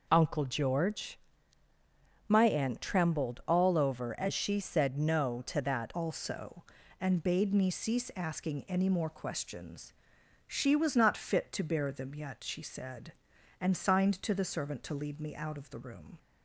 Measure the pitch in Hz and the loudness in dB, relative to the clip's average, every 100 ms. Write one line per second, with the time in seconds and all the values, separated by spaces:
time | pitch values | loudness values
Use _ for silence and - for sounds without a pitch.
0 | _ 165 160 - 139 - 139 131 185 214 | _ 6 6 2 -2 0 2 2 0 -2
1 | - - - _ _ _ _ _ _ _ | -10 -16 -20 _ _ _ _ _ _ _
2 | _ _ - 214 233 147 139 - - 196 | _ _ 2 6 6 4 0 -2 0 2
3 | 175 151 123 120 - 175 185 170 139 123 | 4 2 -2 -4 2 4 6 4 2 0
4 | 123 - 196 - - 202 - 165 139 135 | -4 -2 -4 -2 -2 -2 0 0 2 2
5 | 156 160 135 120 - 160 135 127 117 180 | 2 2 0 -2 -2 -2 0 -2 -2 -4
6 | 165 - - - - 180 - - - - | -4 -6 -8 -8 -10 -14 -20 -20 -20 -4
7 | 185 180 175 180 202 196 185 - - 240 | 0 2 2 2 4 4 2 0 -2 -2
8 | - - 165 151 160 147 - 180 190 185 | -4 -8 -6 -6 -4 -6 -2 0 2 2
9 | 160 - 131 92 - 87 87 82 - _ | -2 -4 -6 -6 -8 -10 -12 -14 -18 _
10 | _ _ _ _ _ - 277 294 311 240 | _ _ _ _ _ -2 2 2 2 4
11 | 220 - - 185 - - 156 160 143 139 | 4 2 0 0 0 -6 -2 0 -2 -4
12 | 135 147 147 - - - 151 - 131 127 | -8 -8 -10 -10 -10 -10 -10 -10 -10 -12
13 | 165 - _ _ - _ 190 180 - 190 | -14 -18 _ _ -20 _ 0 2 4 4
14 | 196 196 - 190 180 - 143 135 - 143 | 4 2 -2 -2 -2 -4 -4 -6 -6 -6
15 | 147 147 151 - 156 151 139 - 123 98 | -4 -6 -8 -6 -6 -8 -10 -12 -12 -14
16 | 76 165 _ _ | -16 -20 _ _